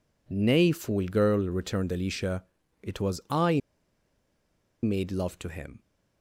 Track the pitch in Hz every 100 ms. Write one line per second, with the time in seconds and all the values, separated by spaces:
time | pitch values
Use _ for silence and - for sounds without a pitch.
0 | _ _ _ 98 107 147 175 156 - 101
1 | 92 104 104 104 95 92 90 101 92 90
2 | 95 - 95 92 _ _ _ _ 92 92
3 | 98 87 _ 147 170 156 _ _ _ _
4 | _ _ _ _ _ _ _ _ 110 98
5 | 92 92 90 - 87 80 71 69 _ _
6 | _ _